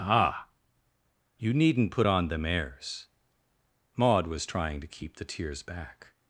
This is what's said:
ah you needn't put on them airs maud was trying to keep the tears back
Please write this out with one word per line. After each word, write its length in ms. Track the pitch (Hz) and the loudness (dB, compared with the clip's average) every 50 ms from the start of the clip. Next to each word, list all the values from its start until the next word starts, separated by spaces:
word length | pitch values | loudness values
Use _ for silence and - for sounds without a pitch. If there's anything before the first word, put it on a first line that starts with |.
| 95 | 2
ah 440 | 98 110 117 95 71 - - - _ _ _ _ _ _ _ _ _ _ _ _ _ _ _ _ _ _ | 4 4 4 4 4 0 -4 -12 _ _ _ _ _ _ _ _ _ _ _ _ _ _ _ _ _ _
you 160 | _ 113 110 120 | _ -2 0 2
needn't 380 | 147 160 160 139 123 117 90 | 4 4 4 4 4 2 2
put 160 | - - 113 | 2 2 4
on 240 | 101 95 92 87 78 | 4 4 2 2 0
them 160 | 80 78 78 | -2 -4 -2
airs 600 | 82 87 85 76 67 69 _ - - - - - _ _ _ _ _ _ _ _ _ _ _ _ _ _ _ _ _ _ | -2 -2 -2 -4 -6 -12 _ -14 -14 -14 -14 -16 _ _ _ _ _ _ _ _ _ _ _ _ _ _ _ _ _ _
maud 300 | - 120 123 110 95 85 | 2 4 4 4 4 2
was 200 | 82 80 76 - | -2 -6 -8 -8
trying 340 | - - 95 80 78 73 73 | -6 -4 -4 -4 -4 -6 -8
to 80 | 69 | -12
keep 280 | - - - 78 73 _ | -14 -14 -14 -14 -14 _
the 100 | - - | -14 -14
tears 380 | - - - 87 76 71 71 | -12 -10 -8 -8 -8 -8 -10
back 500 | - - 87 87 80 - - _ - _ _ _ _ | -12 -12 -12 -12 -12 -14 -18 _ -20 _ _ _ _